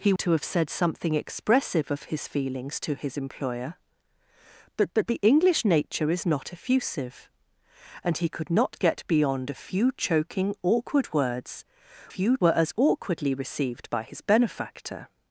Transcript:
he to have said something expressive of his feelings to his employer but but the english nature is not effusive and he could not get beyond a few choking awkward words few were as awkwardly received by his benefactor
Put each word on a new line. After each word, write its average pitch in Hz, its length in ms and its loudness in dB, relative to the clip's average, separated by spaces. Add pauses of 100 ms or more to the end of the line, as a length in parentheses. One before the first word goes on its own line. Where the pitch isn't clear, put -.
he 202 160 4
to 175 140 0
have 160 120 2
said 165 240 0
something 165 460 -2
expressive - 760 0
of 147 200 -6
his - 180 -4
feelings 135 520 -4
to 151 140 -4
his 135 220 -6
employer 135 600 -6 (960)
but 196 180 2
but 208 140 0
the 233 160 0
english 311 420 4
nature 156 460 2
is 175 160 -2
not 160 260 -2
effusive - 800 -4 (760)
and 175 140 0
he 175 100 0
could - 220 -6
not 202 280 2
get - 300 0
beyond 135 400 2
a 135 140 -10
few 226 340 0
choking 185 680 0
awkward 240 520 0
words 127 500 -2 (440)
few 220 340 0
were 170 100 6
as 160 240 0
awkwardly 190 580 0
received 127 560 -4
by 113 140 -2
his - 180 -14
benefactor - 840 0 (240)